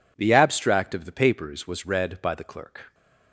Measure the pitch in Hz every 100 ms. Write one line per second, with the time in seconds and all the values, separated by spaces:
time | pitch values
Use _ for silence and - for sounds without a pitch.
0 | _ - 104 120 151 - 123 98 92 95
1 | 82 - 131 107 76 73 - 87 92 95
2 | 90 87 87 80 - 87 - - - _
3 | _ _ _